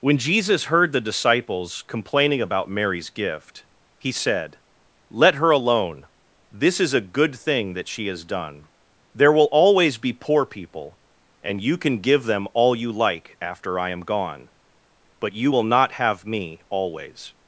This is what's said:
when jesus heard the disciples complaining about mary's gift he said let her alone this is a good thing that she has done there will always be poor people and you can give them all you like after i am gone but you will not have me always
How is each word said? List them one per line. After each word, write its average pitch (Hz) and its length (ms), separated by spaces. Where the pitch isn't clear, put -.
when 143 140
jesus 185 460
heard 165 300
the 113 160
disciples 104 760
complaining 143 560
about 95 300
mary's 98 400
gift 87 540
he 131 120
said 92 460
let 147 240
her 160 160
alone 113 560
this 143 280
is 151 160
a 110 120
good 135 280
thing 117 400
that 90 120
she 107 200
has 87 260
done 76 300
there 143 180
will 151 200
always 165 480
be 123 120
poor 151 360
people 80 500
and 98 180
you 139 160
can 135 220
give 131 240
them 104 320
all 120 200
you 117 160
like 104 480
after 90 380
i 90 140
am 90 100
gone 87 480
but 104 140
you 120 180
will 123 160
not 123 260
have 110 340
me 95 440
always 85 640